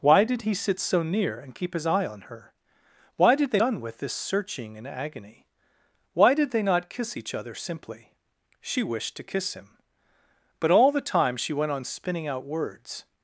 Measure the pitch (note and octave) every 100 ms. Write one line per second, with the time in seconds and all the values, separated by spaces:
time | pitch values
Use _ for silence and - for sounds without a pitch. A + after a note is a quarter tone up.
0 | C#3+ E3 A3+ B3 G#3+ G3 - F#3 - F3+
1 | D#3+ G3+ D#3+ A2+ C#3 - F3+ E3+ D#3+ F#3+
2 | D3 G#2 - A2+ G#2 _ _ _ _ _
3 | _ - F#3 C#4 C#4+ G3 B3 F#3 A2+ -
4 | C3+ - - G3 G3+ - A2 A2 B2 C#3
5 | D3+ C3 G#2 - _ _ _ _ _ _
6 | _ - G#3+ C#4+ C#4+ A3+ G3+ F3 - -
7 | A#3 - - A2+ G#2+ - - E3 - A2+
8 | _ _ _ _ _ _ - - E3+ A2+
9 | - - - F#3+ - G#2 G2+ _ _ _
10 | _ _ _ _ _ _ D#3+ F#3 C4+ C#4+
11 | - F3+ C3+ B2 - D3 D3+ C#3 B2 -
12 | - F3 D3+ C3 C#3 D#3+ B2+ G2 - -
13 | - _